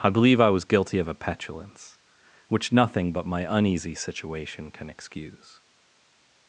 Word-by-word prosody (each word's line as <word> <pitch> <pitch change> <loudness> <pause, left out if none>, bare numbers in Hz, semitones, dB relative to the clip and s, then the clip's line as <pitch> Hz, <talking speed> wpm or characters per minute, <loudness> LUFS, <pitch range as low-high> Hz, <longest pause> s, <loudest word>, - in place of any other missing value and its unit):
I 100 - +5
believe 120 +4 +5
I 115 - +7
was 95 -3 0
guilty 95 +1 +1
of 90 -3 -1
a 80 - -6
petulance, - - -11 0.5
which 110 +2 -2
nothing 115 -8 +2
but 90 0 -6
my 90 0 -4
uneasy 95 -6 0
situation 75 -1 -10
can - - -15
excuse. 75 0 -17
90 Hz, 150 wpm, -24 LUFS, 80-110 Hz, 0.5 s, I